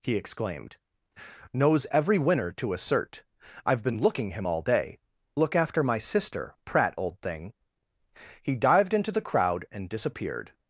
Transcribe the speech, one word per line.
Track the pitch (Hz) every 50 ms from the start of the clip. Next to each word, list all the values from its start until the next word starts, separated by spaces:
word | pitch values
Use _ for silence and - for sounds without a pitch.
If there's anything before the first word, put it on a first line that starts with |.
| -
he | 135 113
exclaimed. | 98 - - - - 113 98 85 69 55 - - _ _ _ _ _ _ _ _ - - - - - - - -
"Knows | 127 139 151 160 151 - -
every | - 151 147 180 214
winner | 185 139 156 180 135 95 87 -
to | - - 110 90
a |
cert. | - - - 143 117 - - - - _ _ _ _ - - - - _
I've | - 131 120 107
been | 131 117 110
looking | 139 208 - - 113 98
him | 85 - 95
all | 90 85 82
day. | 82 123 123 104 71 - - _ _ _ _ _ _ _ _
Look | 143 156 151 -
after | 170 165 156 - 160
my | 143 127 117 110
sister, | - - - 208 - - - 87 62 - - _ _
Pratt, | - - 160 120 90 - -
old | 92 87 85 _
thing." | - 92 82 78 82 98 - _ _ _ _ _ _ _ _ _ _ _ _ - - - - -
He | _ - 135
dived | 117 120 131 156 190 202 185
into | 220 214 202 -
the | 180 -
crowd | - - - 120 92 90 87 90 - _
and | - 104 95 92
disappeared. | 110 110 - 113 - - 107 78 64 58 53 - _ _ _